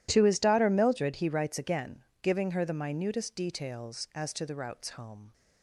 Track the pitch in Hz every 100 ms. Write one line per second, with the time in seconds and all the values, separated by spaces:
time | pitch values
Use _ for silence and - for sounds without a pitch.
0 | - 220 208 185 214 220 220 196 233 247
1 | 143 139 170 151 151 - 143 165 127 -
2 | _ _ 185 185 190 180 170 156 147 147
3 | 196 220 220 - 180 - 139 120 117 117
4 | - 151 151 - 151 143 123 - - -
5 | 113 104 104 _ _ _